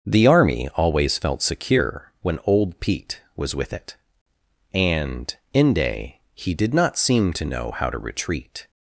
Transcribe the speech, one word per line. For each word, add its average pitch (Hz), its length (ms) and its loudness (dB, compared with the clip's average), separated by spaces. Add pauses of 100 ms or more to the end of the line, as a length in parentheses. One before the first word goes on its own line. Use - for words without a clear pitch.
The 107 200 4
army 92 500 6
always 76 420 2
felt 71 240 -4
secure - 680 -2 (100)
when 82 240 -2
"Old 101 340 2
Pete" - 420 -4 (140)
was 69 180 -4
with 67 180 -4
it; - 260 -12 (760)
and, 78 600 -2 (180)
inde, 71 600 0 (200)
he - 200 -4
did 107 200 0
not 165 240 0
seem 107 360 0
to 80 120 -6
know 60 260 -6
how 62 200 -4
to 60 80 -8
retreat. - 680 -8 (180)